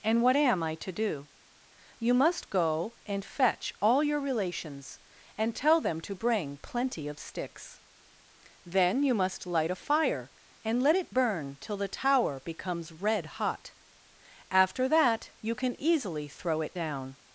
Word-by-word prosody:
'And 225 +2 +3
what 250 +2 +5
am 250 - +4
I 160 -1 -2
to 175 +4 -7
do?' 170 -8 -3 0.7
'You 235 +1 +3
must 310 +8 +3
go 170 +4 0
and 200 -1 -3
fetch 255 +3 0
all 240 +8 +5
your 295 -1 +1
relations, 175 - -4 0.4
and 220 +2 0
tell 315 +6 +4
them 160 - -1
to 200 +4 -6
bring 195 -10 -1
plenty 240 - -4
of 150 0 -7
sticks; - - -8 0.8
then 185 +8 +3
you 270 -3 +4
must 190 -4 -1
light 170 -1 +1
a - - -1
fire, 300 +10 0 0.3
and 230 +3 +1
let 300 +5 +5
it 375 -7 -2
burn 180 - 0
till 210 -2 -5
the 200 0 -2
tower 255 - +2
becomes 170 +2 -6
red 200 +1 -1 0.2
hot. - - -2 0.8
After 190 +7 +4
that 265 -7 +3
you 230 +2 -2
can 255 -1 -1
easily 210 - 0
throw 160 +2 -2
it 155 - -6
down. 140 -6 -5
205 Hz, 160 wpm, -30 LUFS, 165-255 Hz, 0.8 s, what